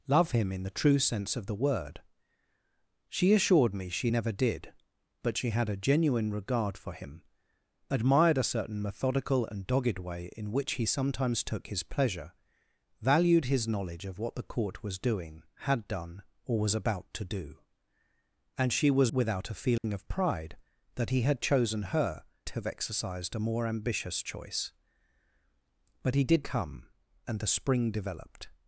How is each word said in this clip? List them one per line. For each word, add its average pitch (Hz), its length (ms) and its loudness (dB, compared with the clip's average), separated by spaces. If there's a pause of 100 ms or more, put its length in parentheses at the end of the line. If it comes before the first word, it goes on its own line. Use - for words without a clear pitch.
Love 156 240 4
him 104 200 2
in 92 120 -4
the 95 80 -4
true 143 280 4
sense 104 360 -2
of 101 100 -6
the 107 100 -2
word 101 460 -2 (1040)
she 185 260 4
assured 147 420 6
me 95 140 -4
she 117 200 0
never 117 240 2
did, 101 400 0 (520)
but 117 120 0
she - 140 -2
had 113 180 0
a 101 100 -2
genuine 127 540 2
regard 107 460 -2
for - 160 -10
him; 78 300 -14 (640)
admired 139 480 4
a 127 60 2
certain 104 400 -4
methodical 131 640 0
and 98 180 -8
dogged 123 320 0
way 87 400 -6
in 104 140 -6
which 131 220 -2
he 90 120 -2
sometimes 131 580 0
took - 260 -4
his 98 120 -4
pleasure; 90 540 -2 (680)
valued 165 440 4
his 123 220 0
knowledge 98 380 -4
of 95 140 -8
what 113 160 -4
the 127 80 -6
Court - 400 -4
was 95 160 -6
doing, 85 440 -2 (180)
had 131 260 0
done, 85 340 -6 (240)
or 117 140 0
was 104 160 2
about 101 400 -2
to 104 100 -6
do; 82 360 -6 (1000)
and 127 120 2
she 143 200 4
was 131 200 6
without 110 400 0
a 104 40 -6
feeling 113 380 0
of 98 140 -6
pride 98 500 -2 (380)
that 120 160 -2
he 131 120 2
had 135 180 2
chosen 110 500 2
her 120 320 0 (260)
have 107 160 -6
exercised 92 680 -6
a 110 100 -2
more 113 220 0
ambitious 113 560 -4
choice. - 500 -8 (1300)
But 131 140 0
he 139 80 4
did 147 240 4
come; 78 480 -6 (360)
and 110 140 -4
the 110 60 -2
spring 123 440 0
developed. 95 580 -8 (180)